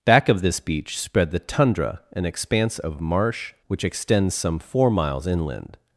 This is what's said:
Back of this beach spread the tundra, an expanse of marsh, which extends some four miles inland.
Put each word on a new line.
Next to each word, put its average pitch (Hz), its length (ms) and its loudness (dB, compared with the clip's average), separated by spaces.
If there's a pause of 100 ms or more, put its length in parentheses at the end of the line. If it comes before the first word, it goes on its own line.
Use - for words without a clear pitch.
Back 120 260 6
of 101 120 2
this 90 180 0
beach - 380 -4
spread 90 320 0
the 87 80 -4
tundra, 90 640 0 (120)
an 92 120 -4
expanse 110 540 -2
of 76 200 -6
marsh, 85 540 -2 (140)
which 95 160 -4
extends 98 500 2
some 82 240 -2
four 127 320 0
miles 76 380 -2
inland. 71 500 -4 (200)